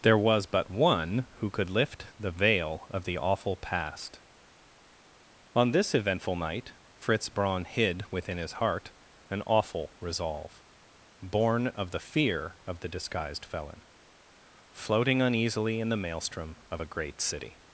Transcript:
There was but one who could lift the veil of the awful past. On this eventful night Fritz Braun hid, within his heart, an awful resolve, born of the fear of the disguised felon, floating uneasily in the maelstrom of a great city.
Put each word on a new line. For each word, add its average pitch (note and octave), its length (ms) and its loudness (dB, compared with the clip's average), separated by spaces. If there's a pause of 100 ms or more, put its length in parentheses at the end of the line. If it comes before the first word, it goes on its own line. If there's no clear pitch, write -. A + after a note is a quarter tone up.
There A2 140 8
was G#2+ 300 4
but - 240 0
one G#2+ 560 2 (100)
who G#2+ 120 -2
could G2 200 -2
lift A2 380 -2 (120)
the G#2 120 -4
veil F2 580 2
of F#2 160 -4
the F2 120 -4
awful F#2+ 380 0
past. - 640 -6 (1400)
On A#2+ 160 6
this F3+ 220 2
eventful G2 420 0
night E2+ 380 -4 (240)
Fritz - 320 0
Braun F#2+ 360 0
hid, G2 460 0
within F2+ 260 -4
his E2 160 -6
heart, G2 380 -2 (380)
an G2 160 -4
awful G2+ 540 2
resolve, E2 600 -6 (600)
born A2+ 460 2
of F#2+ 240 -4
the F2 80 -4
fear F#2 580 -2 (100)
of F2 120 -6
the F2 100 -8
disguised E2 560 -6
felon, D#2 380 -10 (840)
floating B2 520 2
uneasily A2+ 580 2
in A2+ 100 -2
the A2+ 80 0
maelstrom E2 580 -6 (140)
of E2 120 -6
a D#2+ 60 -4
great D2+ 360 -8
city. - 380 -6 (140)